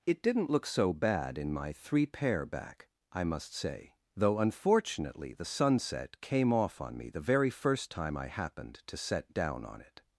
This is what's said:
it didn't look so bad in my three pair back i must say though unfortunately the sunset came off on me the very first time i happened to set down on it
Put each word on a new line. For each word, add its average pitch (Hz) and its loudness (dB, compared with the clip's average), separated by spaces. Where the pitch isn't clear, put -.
it 170 2
didn't 233 4
look 147 2
so 95 4
bad 76 0
in 73 -2
my 73 -4
three 147 0
pair 107 0
back - -10
i 90 -2
must 80 -2
say - -8
though 104 4
unfortunately 107 0
the 87 -10
sunset 117 0
came 131 2
off 107 0
on 62 -8
me 117 -10
the - -6
very 131 4
first - -2
time 78 -4
i 67 -6
happened - -8
to - -12
set - -6
down 71 -2
on 53 -14
it - -20